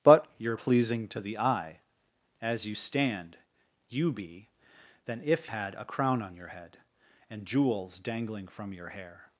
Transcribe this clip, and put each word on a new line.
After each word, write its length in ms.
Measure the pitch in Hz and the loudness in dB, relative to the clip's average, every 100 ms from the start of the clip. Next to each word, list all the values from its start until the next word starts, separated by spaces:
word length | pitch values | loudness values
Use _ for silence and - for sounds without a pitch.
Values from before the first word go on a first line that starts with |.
But 220 | 143 156 - - | 12 10 8 -6
you're 200 | 113 | -4
pleasing 540 | 113 - 123 113 117 107 | -2 4 4 4 0 -4
to 120 | 113 | -6
the 180 | 101 107 | -6 0
eye 400 | 123 110 80 82 _ _ _ _ _ _ | 0 0 -4 -14 _ _ _ _ _ _
as 240 | 113 117 107 | -4 -2 -4
you 80 | |
stand, 640 | 104 - 139 139 101 85 - _ _ _ _ _ | -6 -4 0 -2 -4 -10 -20 _ _ _ _ _
you 220 | 120 165 | -2 -2
be, 360 | 110 87 87 107 _ _ - - _ - | -2 -10 -14 -20 _ _ -20 -20 _ -10
than 160 | 117 151 | -6 0
if 240 | 160 | -2
had 300 | - 110 98 | -2 -6 -6
a 100 | 101 | -8
crown 380 | 117 - 135 127 | -10 -2 0 0
on 140 | 98 87 | -2 -12
your 120 | 87 | -16
head, 280 | 87 85 - _ _ _ _ _ | -16 -18 -20 _ _ _ _ _
and 160 | 107 | -12
jewels 540 | 95 127 135 104 92 - | -2 2 2 0 -4 -8
dangling 480 | - 113 113 104 92 | -6 -4 -6 -6 -10
from 260 | - 101 | -10 -10
your 160 | 92 87 | -10 -12
hair. 340 | 98 90 87 - | -12 -14 -18 -20